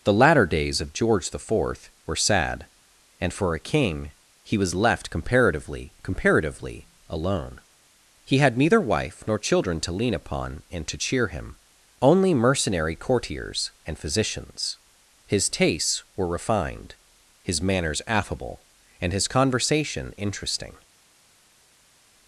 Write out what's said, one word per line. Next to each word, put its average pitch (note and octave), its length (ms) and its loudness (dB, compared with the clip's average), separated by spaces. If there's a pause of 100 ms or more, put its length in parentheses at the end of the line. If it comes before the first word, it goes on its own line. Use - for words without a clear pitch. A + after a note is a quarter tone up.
The G#2 100 4
latter C3 340 6
days D2 340 0
of D2+ 120 -8
George A2 360 0
the - 80 -10
Fourth. D2+ 540 -4 (160)
were D#2+ 80 -4
sad, C#2+ 500 0 (540)
and F2 120 -2
for F2+ 220 -2
a - 160 -6
king D#2+ 440 0 (280)
he - 160 -2
was F#2+ 160 2
left G2 380 0
comparatively D#2 880 0
comparatively F#2 880 -2 (180)
alone. D#2+ 540 -6 (640)
He C3+ 140 2
had C3 180 4
neither E3 240 6
wife D#2+ 460 -2
nor G#2+ 100 0
children G2 440 0
to F2 100 -4
lean G#2 240 -2
upon C#2 560 -6
and E2 160 -8
to - 100 -8
cheer A#2+ 320 0
him, A#1+ 300 -12 (420)
only F#3 320 6
mercenary A2 640 2
courtiers C2 760 -4 (120)
and D#2+ 140 -8
physicians. - 800 -6 (480)
His G2+ 240 0
tastes - 520 0 (140)
were F#2 120 -2
refined, E2 680 -4 (460)
his E2+ 180 -2
manners F2+ 480 0
affable, F#2 560 -4 (380)
and F2+ 100 -2
his G2 160 0
conversation C3 840 0
interesting. - 640 -8 (1500)